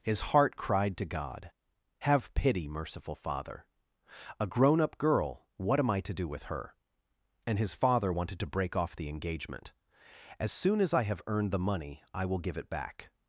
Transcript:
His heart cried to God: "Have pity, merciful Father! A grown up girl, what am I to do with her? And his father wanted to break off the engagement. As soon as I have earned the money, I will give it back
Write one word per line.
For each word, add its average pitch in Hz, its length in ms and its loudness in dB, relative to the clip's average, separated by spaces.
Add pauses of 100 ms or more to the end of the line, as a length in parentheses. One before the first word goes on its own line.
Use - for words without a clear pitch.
His 110 200 0 (100)
heart 143 240 6
cried 101 420 0
to 98 80 -4
God: 76 460 -8 (480)
"Have 143 340 2
pity, 95 340 2
merciful 78 460 -6
Father! - 540 -6 (720)
A 107 80 0
grown 135 340 6
up 156 180 2
girl, 101 480 2 (120)
what 104 200 2
am 131 120 2
I 98 100 2
to 95 140 -6
do 87 120 -2
with 71 180 -6
her? - 300 -8 (720)
And 107 120 0
his 104 160 0
father 117 380 2
wanted 87 300 -2
to 95 60 -2
break 95 300 -2
off 87 200 -2
the 73 140 -6
engagement. 78 640 -8 (680)
As - 120 0
soon 208 320 2
as 180 120 2
I 135 100 2
have 101 240 -2
earned 104 240 0
the 92 140 0
money, 80 380 -4 (100)
I 92 120 -4
will 92 140 0
give 80 180 -4
it 73 120 -8
back - 400 -8 (200)